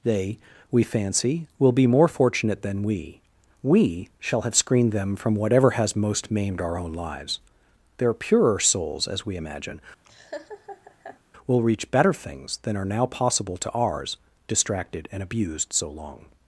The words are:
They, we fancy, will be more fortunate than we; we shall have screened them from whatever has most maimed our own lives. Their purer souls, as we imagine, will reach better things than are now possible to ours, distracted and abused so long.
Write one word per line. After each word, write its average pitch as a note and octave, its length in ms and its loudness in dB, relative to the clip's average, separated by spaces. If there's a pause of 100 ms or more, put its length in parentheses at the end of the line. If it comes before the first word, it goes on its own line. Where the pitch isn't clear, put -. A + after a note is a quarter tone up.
They, G#2 360 -2 (320)
we A#2+ 120 6
fancy, A#2+ 640 -2 (120)
will C3 120 6
be B2+ 160 4
more C3+ 200 6
fortunate A#2 560 0
than G2+ 180 -6
we; F#2+ 400 -6 (400)
we C3 560 2
shall - 240 -2
have A#2 140 -4
screened A#2+ 380 4
them G2 240 -2
from A2 180 0
whatever A#2+ 360 6
has G#2+ 220 -2
most G#2 380 -2
maimed G2 300 -2
our E2+ 160 -2
own F2 160 -6
lives. D2+ 460 -8 (580)
Their A#2 160 2
purer C3+ 460 4
souls, D#2 480 -2
as - 180 -6
we G2 100 -4
imagine, D2+ 460 -10 (1700)
will B2 160 4
reach A2+ 280 0
better D#3 220 4
things C2+ 500 -12
than A2 120 -4
are G2 100 -4
now G#2+ 200 0
possible A#2+ 500 -2
to - 160 -8
ours, E2 460 -4 (320)
distracted F2+ 640 -4
and G2 100 -8
abused F2+ 480 -6
so - 180 -4
long. D2+ 360 -16 (220)